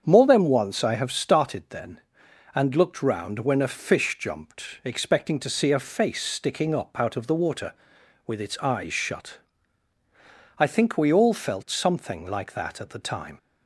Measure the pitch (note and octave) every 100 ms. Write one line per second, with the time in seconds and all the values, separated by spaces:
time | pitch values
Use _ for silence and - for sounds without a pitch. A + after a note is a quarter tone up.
0 | - G3 C4+ A#3+ E3+ B2+ G2+ - A2+ G#2+
1 | B2+ - - E3 - F#2+ - - E2 -
2 | _ _ _ - - C3+ C#3 D3 F3 -
3 | C3+ F#2 F2+ G#2 A#2+ C#3 C3 - - F#3
4 | - - G2+ D#2 D#2 - - - C3 -
5 | - D#3+ - D3 C3+ - C#3+ C#3 - -
6 | A3 - - - C#3+ - D#3+ D3+ - -
7 | A#2+ - A#2 D#3+ E3+ C3+ - - _ _
8 | _ _ - G#2+ G#2 - C#3 A2+ E2+ -
9 | - - - - _ _ _ _ _ _
10 | _ _ - - _ - D3 - A3+ -
11 | D3 F3 A#3 G#3+ - G2 - - F#3 F3+
12 | - F2 E2+ G2+ F#2 - E2+ - G#2+ A2+
13 | - G2 - D2 _ _